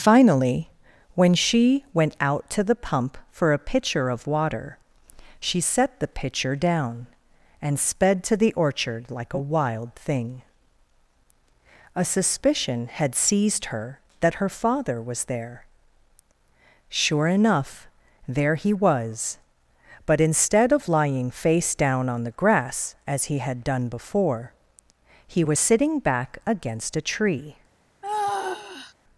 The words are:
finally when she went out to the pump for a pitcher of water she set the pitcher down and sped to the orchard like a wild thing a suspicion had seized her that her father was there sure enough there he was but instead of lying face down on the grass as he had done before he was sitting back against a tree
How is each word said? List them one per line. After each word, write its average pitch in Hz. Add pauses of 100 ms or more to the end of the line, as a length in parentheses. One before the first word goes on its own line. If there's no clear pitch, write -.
finally 156 (460)
when 180
she 247 (100)
went 156
out 143
to -
the 208
pump 135 (100)
for 156
a 143
pitcher 151
of 120
water 151 (600)
she -
set -
the 147
pitcher -
down 139 (560)
and 147
sped 190
to -
the 214
orchard 127
like 120
a 139
wild 120
thing 127 (1500)
a 180
suspicion 131
had 139
seized 208
her 117 (220)
that 165
her 196
father 233
was 120
there 120 (1200)
sure 151
enough 190 (400)
there 143
he 202
was 131 (680)
but 156
instead 208
of -
lying 143
face 165
down 131
on 120
the 117
grass 170 (140)
as 143
he 147
had 123
done 127
before 123 (760)
he -
was 151
sitting 277
back 127
against 120
a -
tree 151 (1600)